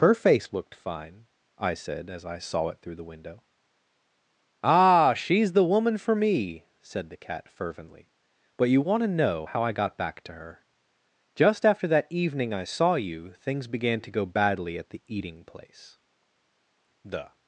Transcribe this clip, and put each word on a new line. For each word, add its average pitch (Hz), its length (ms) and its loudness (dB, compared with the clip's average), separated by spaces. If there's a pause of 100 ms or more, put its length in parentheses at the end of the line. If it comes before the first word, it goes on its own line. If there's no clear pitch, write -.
"Her 196 140 6
face 160 360 2
looked 95 220 -6
fine," 82 540 -12 (320)
I 87 160 0
said, 78 340 -8
"as 87 160 -12
I 85 140 -8
saw 82 300 -2
it - 120 -12
through 85 140 -12
the 82 160 -14
window." 82 320 -18 (1200)
"Ah! 165 500 6
she's 190 380 0
the 185 120 4
woman 214 360 2
for 226 160 0
me," 135 500 -2 (140)
said 85 320 -8
the 90 120 -18
cat 82 240 -8
fervently, 82 640 -12 (480)
"but 123 140 2
you 135 100 6
want 196 200 0
to 190 180 0
know 87 260 0
how 117 180 -4
I 117 120 0
got 101 240 -2
back - 260 -6
to 85 100 -16
her. 82 320 -18 (720)
Just 202 300 2
after 202 240 4
that 156 200 2
evening 143 440 -2
I 95 100 -4
saw 170 320 0
you, 90 380 -6
things 139 340 -6
began 117 360 -2
to 104 140 -8
go 104 80 0
badly 92 540 0
at - 120 -14
the - 140 -14
eating 90 380 -8
place. - 560 -20 (1040)
The 90 280 -10 (180)